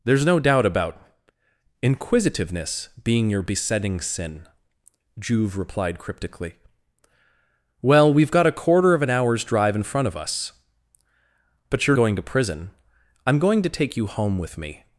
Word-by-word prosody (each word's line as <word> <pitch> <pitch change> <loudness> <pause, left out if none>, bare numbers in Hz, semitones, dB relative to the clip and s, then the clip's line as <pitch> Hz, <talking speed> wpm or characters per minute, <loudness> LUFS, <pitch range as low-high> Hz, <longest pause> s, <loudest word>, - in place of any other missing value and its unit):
"There's 135 +4 +3
no 175 0 +4
doubt 140 -4 +4
about 100 - -1 0.9
inquisitiveness 115 - -1
being 115 -1 +1
your 100 -2 -1
besetting 100 0 -2
sin," 85 -2 -7 0.7
Juve 110 -3 -2
replied 90 -1 -5
cryptically. - - -11 1.3
"Well, 150 +4 +7
we've 150 0 +4
got 175 -1 +5
a 160 - +5
quarter 180 +1 +4
of 165 - +1
an 145 - +1
hour's 120 -2 +1
drive 105 -3 +1
in 105 - -2
front 135 +6 -2
of - - -7
us. - - -5 1.2
But - - 0
you're 140 -1 +4
going 115 -5 +2
to 95 - -5
prison; 90 - -3 0.6
I'm 145 +3 +4
going 205 +4 +3
to 175 - -1
take 150 -6 -3
you 110 -3 -2
home 100 -2 -3
with 85 -1 -9
me!" 75 -2 -12
115 Hz, 150 wpm, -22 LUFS, 95-145 Hz, 1.3 s, Well